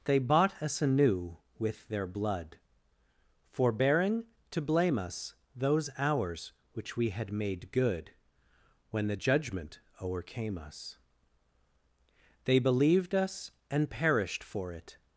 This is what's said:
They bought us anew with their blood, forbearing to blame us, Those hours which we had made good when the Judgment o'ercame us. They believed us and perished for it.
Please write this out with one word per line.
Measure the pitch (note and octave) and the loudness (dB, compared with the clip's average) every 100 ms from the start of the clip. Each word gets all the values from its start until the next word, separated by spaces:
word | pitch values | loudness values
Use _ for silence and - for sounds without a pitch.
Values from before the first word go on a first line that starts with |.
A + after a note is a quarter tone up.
They | - C#3 | 2 0
bought | B2 D#3 G3 - | 4 4 4 0
us | D3+ - | -8 0
anew | C#3+ C3+ C#3 F#2 F2 E2+ _ _ | 2 6 6 4 -4 -12 _ _
with | A2 - - | -4 -4 -6
their | G#2 F#2 | -4 -4
blood, | F#2+ G#2 F#2+ D#2 - _ _ _ _ _ _ _ _ _ | -2 -2 -2 -6 -18 _ _ _ _ _ _ _ _ _
forbearing | - B2+ A2 C3+ D#3 G3 A3+ A3+ _ _ | 0 0 4 4 4 4 0 -4 _ _
to | E3+ | -6
blame | D3 D#3+ F3+ B2 | 0 2 2 0
us, | F2+ - - _ _ | -2 -10 -14 _ _
Those | B2 C3+ D#3 C#3 - | -4 0 0 -2 -4
hours | C#3+ C#3+ F#2 E2 - _ _ | 0 0 -2 -6 -12 _ _
which | A#2 - - | -10 -8 -2
we | A#2 | -2
had | G2 G2+ | -2 -4
made | G#2 G#2 F2+ - | -2 -2 -4 -4
good | C3 B2+ E2+ - _ _ _ _ _ _ _ _ | 0 0 0 -8 _ _ _ _ _ _ _ _
when | G#2+ G#2 | -2 -2
the | |
Judgment | G2+ C3 C#3+ C#3+ F#2 D2+ - _ - | 0 2 2 0 -8 -10 -16 _ -10
o'ercame | F#2 F#2 E2+ - A2 F#2 | -6 -6 -6 -8 -6 -6
us. | D2+ - - - _ _ _ _ _ _ _ _ _ _ _ _ _ _ - | -10 -14 -16 -18 _ _ _ _ _ _ _ _ _ _ _ _ _ _ 2
They | C3 | 2
believed | B2+ B2+ D3 F#3 F3+ F#3+ | 4 4 4 4 2 -2
us | F#3+ - - _ _ | -2 -6 -16 _ _
and | C#3+ D3 | -2 -2
perished | - D#3+ B2+ F#2 - | 0 0 2 0 -6
for | - G#2 F2+ | -8 -8 -6
it. | E2 - - _ | -10 -14 -20 _